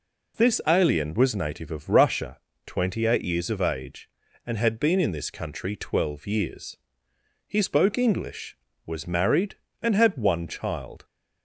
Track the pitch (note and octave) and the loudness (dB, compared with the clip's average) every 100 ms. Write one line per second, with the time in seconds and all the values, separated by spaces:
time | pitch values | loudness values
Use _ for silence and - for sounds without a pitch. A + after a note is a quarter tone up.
0 | _ _ _ - A#3+ - - F3+ F3 E2+ | _ _ _ 2 2 2 2 4 4 2
1 | D2+ F#2 C3 A2+ D2+ D2 D#2+ D#2 - G#2+ | 0 2 2 2 -4 -4 -6 -6 4 6
2 | C#3 - B1+ C2+ _ _ - - F#2 A2+ | 6 2 -8 -10 _ _ -8 -2 -2 0
3 | A2 A#2+ F2 E2+ E2 G2 F2 C#2 C2+ - | 0 0 0 -2 -2 -2 0 -2 -8 -16
4 | - _ _ _ - A2 A#2 A2 D3+ F#3+ | -20 _ _ _ -8 -2 -2 0 0 2
5 | C3+ D#2 - - E2 D2 G2 G#2 - G2 | 0 -2 -6 -6 -8 -6 -6 -6 -2 0
6 | D#2 D2 - G#2+ D#2+ - - - _ _ | 0 -4 -4 -2 -2 -6 -16 -16 _ _
7 | _ _ _ _ _ G#3+ G3 D3 G3 A#3+ | _ _ _ _ _ -2 0 2 2 2
8 | B3 D#3+ C2 - - - _ _ - E2 | 2 2 -4 -10 -14 -18 _ _ -8 -6
9 | F2 F2 G2 D3+ G3+ - _ _ A#3 G3+ | -2 0 2 2 0 -8 _ _ 0 4
10 | A3+ A3 G2+ E2+ E2 - G#2+ D#2+ A#1+ A1+ | 2 4 2 2 -2 -4 -4 -4 -6 -16
11 | - _ _ _ | -20 _ _ _